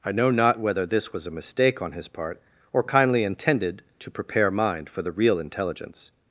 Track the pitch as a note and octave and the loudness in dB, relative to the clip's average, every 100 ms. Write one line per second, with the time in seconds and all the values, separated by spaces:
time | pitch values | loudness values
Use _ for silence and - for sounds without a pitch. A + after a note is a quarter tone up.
0 | G#2 G2+ B2+ A#2 A#2 A2+ G#2+ F#2+ F2 A2 | -2 2 4 6 4 4 0 0 2 0
1 | - F#2 E2 D#2+ - - C3 B2+ F2 D#2+ | 0 -8 -8 -10 -6 2 2 2 -8 -8
2 | - - D#2+ - _ _ _ C3 A#2+ C3+ | -12 -8 -8 -8 _ _ _ -2 2 4
3 | C3 B2 G2+ G2 - C3+ F#2 F#2 _ _ | 4 2 0 -2 0 0 -2 -6 _ _
4 | - - - A2 G2+ G2+ A2 E2 D2 - | -12 -10 -4 0 2 2 -2 -2 -8 -6
5 | E2+ E2+ A2+ F2+ D2+ - F#2 - - - | -6 2 2 2 -2 -4 -4 -4 -12 -16
6 | - _ _ | -20 _ _